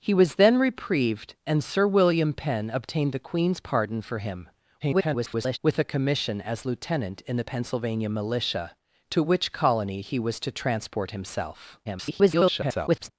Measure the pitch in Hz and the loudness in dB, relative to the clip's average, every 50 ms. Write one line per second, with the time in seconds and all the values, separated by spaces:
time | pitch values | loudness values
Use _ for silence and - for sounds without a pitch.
0 | - - 202 180 185 160 - - 196 220 240 254 262 262 254 - - - 196 147 | 0 2 6 6 6 6 6 6 6 6 8 6 2 2 0 -4 -4 0 2 2
1 | 123 113 110 107 - - - _ _ - 156 151 135 - - 190 202 208 190 202 | 2 2 0 -2 -6 -18 -20 _ _ 0 0 0 0 0 2 2 2 4 6 6
2 | 185 175 170 165 156 151 139 - - 151 127 107 107 110 113 131 - - - 160 | 6 6 4 4 2 0 -2 -2 -2 -2 -2 -2 -2 -2 -4 -6 -6 -4 -2 -2
3 | 147 143 127 131 _ - - 170 170 180 185 - _ - - 120 107 101 113 113 | 0 0 -2 -4 _ -4 -2 0 2 0 0 -2 _ 0 0 0 0 0 -4 -6
4 | 104 - 120 107 98 107 92 90 87 - _ _ _ _ _ _ - 147 139 190 | -6 -6 -6 -6 -4 -6 -6 -8 -12 -16 _ _ _ _ _ _ -2 0 0 2
5 | - 160 147 - 117 - - 113 - 131 123 - - 156 - - 147 - - 139 | 0 0 -2 -2 -2 -2 -4 -2 -2 -2 -6 0 0 0 2 2 -2 0 0 0
6 | 135 143 147 - - - 104 101 95 107 117 - - 131 123 - - - 170 147 | 0 0 0 0 -2 -4 -4 -4 -4 -6 -6 -4 -4 -6 -6 -6 -4 -4 -4 -2
7 | 110 90 98 - - - 123 120 113 - - 120 120 - - 120 113 117 113 110 | -2 -4 -8 -10 -6 -4 -4 -4 -4 -4 -6 -6 -4 -4 -4 -2 -2 -2 -2 -2
8 | 110 107 107 107 104 110 120 123 - - - 92 85 85 - _ _ _ _ _ | -2 -2 -2 -2 -2 -2 -2 -2 -2 -2 -4 -6 -6 -8 -14 _ _ _ _ _
9 | _ _ - 175 151 160 180 180 - - - - 160 135 120 110 104 98 95 98 | _ _ 0 0 2 2 2 0 0 -6 -4 2 2 4 4 2 0 -2 -4 -6
10 | 98 - 143 127 110 117 113 - - 139 - - - 135 117 107 - - - 110 | -6 -4 -4 -2 -2 -2 -4 -4 -6 -8 -8 -4 -2 -2 -2 -2 -4 -6 -4 -4
11 | 98 - - 98 92 - - - 85 76 - - - - - _ _ 110 98 92 | -4 -4 -6 -8 -8 -6 -6 -6 -6 -6 -10 -16 -20 -20 -20 _ _ -10 -8 -6
12 | - - - - 202 190 156 170 185 180 - - - 139 - 101 76 73 165 - | -6 -8 2 4 4 4 6 4 4 2 2 0 -2 -2 -2 -2 0 0 0 0
13 | - - _ | -2 -18 _